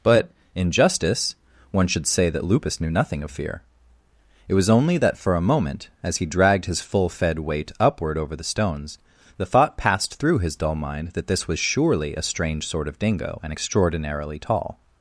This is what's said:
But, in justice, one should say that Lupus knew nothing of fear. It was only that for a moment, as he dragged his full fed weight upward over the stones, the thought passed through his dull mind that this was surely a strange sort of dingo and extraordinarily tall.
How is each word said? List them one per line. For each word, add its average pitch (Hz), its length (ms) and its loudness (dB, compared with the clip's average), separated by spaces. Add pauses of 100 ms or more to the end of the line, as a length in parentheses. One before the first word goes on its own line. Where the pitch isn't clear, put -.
But, 117 280 4 (240)
in 92 160 0
justice, - 640 2 (340)
one 92 180 2
should 85 200 -2
say 87 240 2
that 76 120 -4
Lupus - 380 0
knew 80 100 -2
nothing 80 320 -2
of 73 60 -10
fear. - 340 -8 (840)
It 92 80 0
was 95 140 4
only 143 280 4
that 120 200 2
for 92 180 0
a 85 60 0
moment, 87 480 0 (120)
as 85 160 -4
he 92 80 -2
dragged 90 400 4
his 87 160 -2
full 95 260 0
fed 82 320 -2
weight 76 400 -4
upward 82 380 0
over 78 180 -4
the 76 80 -14
stones, 76 540 -4 (400)
the 95 80 -2
thought 135 320 2
passed - 380 0
through 147 240 2
his 85 180 -2
dull 78 180 0
mind 76 380 -6
that 82 140 -6
this - 200 0
was 80 120 -2
surely 90 560 0
a 80 60 -4
strange 78 440 -4
sort 78 220 -4
of 73 120 -10
dingo 98 440 -2
and 80 100 -6
extraordinarily 76 880 -2
tall. - 400 -4 (220)